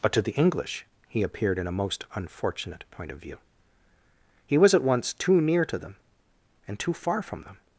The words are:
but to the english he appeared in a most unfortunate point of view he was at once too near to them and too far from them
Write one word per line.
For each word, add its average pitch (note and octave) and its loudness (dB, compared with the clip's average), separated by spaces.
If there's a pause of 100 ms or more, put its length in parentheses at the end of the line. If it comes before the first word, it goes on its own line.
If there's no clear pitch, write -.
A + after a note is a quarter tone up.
but A2 2
to A2+ 4
the G2+ -4
english C3+ 0 (220)
he A2 -2
appeared F#2+ -2
in F2+ -4
a F2 -4
most F#2+ -4 (100)
unfortunate F2+ -6
point E2 -12
of C2+ -12
view C#2+ -14 (1040)
he C#3+ 2
was F#3+ 8
at E3 4
once B2+ 0
too F3+ 4
near D#3+ 2
to G#2 -4
them G2 -12 (720)
and G#2 -8
too F3 -2
far G3 -2
from D#2 -10
them G2 -20 (200)